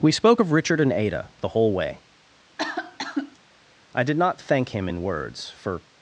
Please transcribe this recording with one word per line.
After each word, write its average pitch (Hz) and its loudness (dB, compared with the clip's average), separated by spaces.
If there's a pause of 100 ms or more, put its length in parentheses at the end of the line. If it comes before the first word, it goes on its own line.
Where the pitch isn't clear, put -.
We 156 6
spoke 233 4
of 180 2
Richard 160 2
and 135 2
Ada 90 -2 (120)
the - -4
whole 113 2
way. 80 -4 (1900)
I 123 2
did 147 0
not 175 0
thank 131 0
him 98 -4
in 87 -4
words 76 -6
for - -8 (200)